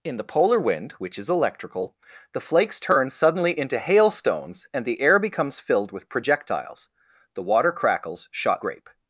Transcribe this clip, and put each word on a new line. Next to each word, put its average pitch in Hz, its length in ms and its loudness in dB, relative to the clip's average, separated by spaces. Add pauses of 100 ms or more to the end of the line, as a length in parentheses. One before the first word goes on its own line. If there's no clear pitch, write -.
In 135 140 -8
the 107 60 -8
polar 202 360 2
wind, 87 340 -2
which - 260 -10
is 104 100 -8
electrical, 107 640 -2 (380)
the 127 80 -6
flakes 196 380 0
turn 131 320 2
suddenly 170 460 2
into 135 200 -4
hailstones, 113 960 2
and 127 100 -4
the 117 160 -4
air 156 200 4
becomes 170 400 -4
filled 104 320 0
with - 180 -12
projectiles; - 800 -4 (460)
the 95 80 -8
water 113 280 2
crackles, 92 600 -2
shot - 320 -2
grape. - 320 -8 (200)